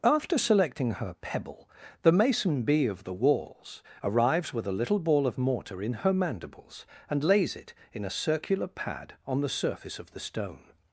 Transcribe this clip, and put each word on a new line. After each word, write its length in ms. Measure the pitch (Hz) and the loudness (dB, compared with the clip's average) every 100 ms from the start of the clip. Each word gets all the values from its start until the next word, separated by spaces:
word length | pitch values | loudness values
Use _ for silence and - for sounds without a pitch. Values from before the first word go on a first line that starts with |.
After 360 | 233 302 - 320 | 4 2 0 -2
selecting 540 | - 208 160 - 123 | 4 4 2 0 -2
her 200 | 101 98 - | -2 -6 -6
pebble, 480 | - 117 - - - - - - | -6 -6 -6 -14 -20 -20 -20 2
the 100 | 165 | 4
Mason 520 | 175 247 - 185 139 | 6 4 2 0 0
bee 240 | 113 151 123 | 2 2 2
of 160 | 92 | -2
the 100 | - | -8
Walls 720 | 92 131 127 73 - - - - - | 2 2 2 -2 -16 -20 -20 -20 -6
arrives 520 | 101 113 120 165 160 | 0 2 2 0 -2
with 120 | 120 | -4
a 60 | 101 | -2
little 300 | 95 117 202 | -2 0 0
ball 260 | 165 147 135 | 2 2 2
of 100 | 117 | 0
mortar 460 | 127 120 - 92 | 0 0 -4 -6
in 100 | 107 113 | -4 0
her 80 | 190 | 0
mandibles 720 | 190 180 98 73 - - - - - - | 2 -2 -4 -10 -14 -18 -20 -20 -20 -4
and 120 | 147 | -2
lays 360 | 151 208 170 - | 4 4 2 -4
it 160 | - - - | -16 -20 -14
in 140 | 110 | -8
a 60 | 98 | -6
circular 580 | - - 156 - 196 190 | -4 -2 -2 0 -2 -2
pad 460 | - - 69 73 - - | -6 -8 -8 -12 -16 -4
on 140 | 135 | -2
the 80 | 143 | -2
surface 500 | - 151 95 - - | -2 -4 -4 -10 -12
of 140 | 90 | -12
the 80 | 95 | -12
stone. 500 | - - 101 76 - _ _ | -8 -6 -6 -8 -20 _ _